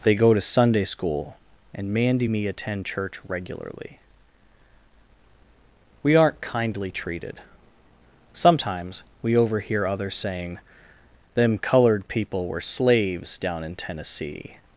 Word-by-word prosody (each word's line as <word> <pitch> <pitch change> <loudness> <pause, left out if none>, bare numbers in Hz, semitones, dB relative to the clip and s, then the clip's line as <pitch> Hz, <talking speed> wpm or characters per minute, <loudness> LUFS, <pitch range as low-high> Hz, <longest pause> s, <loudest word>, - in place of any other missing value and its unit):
They 110 - +5
go 115 +2 +6
to 105 - +1
Sunday 115 0 +5
school, 75 -5 -2 0.4
and 100 0 -6
Mandy 125 +2 +1
me 110 -2 -2
attend 100 0 -6
church 95 -1 -5
regularly. 90 -1 -10 2.1
We 150 +3 +5
aren't 160 -2 +5
kindly 105 -5 -5
treated. 85 -2 -8 0.9
Sometimes 100 - +2 0.2
we 115 0 0
overhear 110 -3 +1
others 100 0 -3
saying, 90 -3 -3 0.7
"Them 115 -3 +3
colored 115 -6 +3
people 95 -5 -4
were 85 - -6
slaves" 110 -9 +2
down 85 -3 -5
in 80 +2 -9
Tennessee. 75 -4 -3
100 Hz, 115 wpm, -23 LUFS, 90-115 Hz, 2.1 s, go